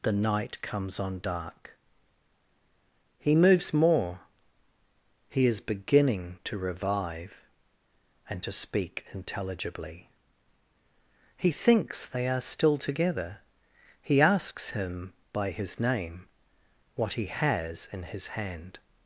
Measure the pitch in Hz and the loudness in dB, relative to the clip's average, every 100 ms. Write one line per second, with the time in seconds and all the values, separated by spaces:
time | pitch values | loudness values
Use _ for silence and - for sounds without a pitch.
0 | 110 101 110 104 117 - - 104 95 - | 0 2 2 0 -2 -10 -6 -4 -4 -4
1 | 95 92 92 87 82 _ - _ _ _ | -4 -4 -4 -4 -6 _ -20 _ _ _
2 | _ _ _ _ _ _ _ _ _ _ | _ _ _ _ _ _ _ _ _ _
3 | _ _ 151 156 180 185 - 151 165 156 | _ _ 2 6 8 6 4 4 4 4
4 | 90 90 _ _ _ _ _ _ _ _ | 0 -6 _ _ _ _ _ _ _ _
5 | _ _ _ 135 127 110 - 101 - 143 | _ _ _ 2 2 2 -4 -6 4 6
6 | 143 98 90 90 - 104 92 87 98 101 | 6 0 -6 -10 -8 -4 -4 -2 -2 -2
7 | 90 82 87 - _ _ _ _ _ _ | -2 -6 -12 -18 _ _ _ _ _ _
8 | _ _ - 95 104 - - 110 87 - | _ _ -8 -6 -6 -6 -2 -2 -2 -8
9 | - 95 - - 95 90 87 - 80 85 | -12 -10 -8 -6 -6 -6 -8 -8 -12 -12
10 | - _ _ _ _ _ _ _ _ _ | -20 _ _ _ _ _ _ _ _ _
11 | _ _ _ _ 180 - - 226 - - | _ _ _ _ 0 2 4 4 2 -8
12 | - 123 127 127 - - 156 147 - 143 | -6 -4 -2 0 -2 2 4 4 -2 0
13 | 175 131 85 104 _ _ _ _ - _ | 0 0 -6 -10 _ _ _ _ -20 _
14 | - 139 156 196 - - - - 95 90 | 2 6 6 4 0 -6 -6 -4 -4 -6
15 | 92 _ _ 104 98 87 95 - 120 120 | -10 _ _ -2 -2 -2 -6 -2 0 0
16 | 82 87 - _ _ _ _ _ _ - | -4 -10 -18 _ _ _ _ _ _ -4
17 | 107 - 95 - 151 101 82 82 - 95 | -2 -2 -6 0 0 0 -2 -6 -8 -8
18 | 87 98 - - 101 85 90 - _ _ | -8 -8 -8 -6 -6 -8 -12 -18 _ _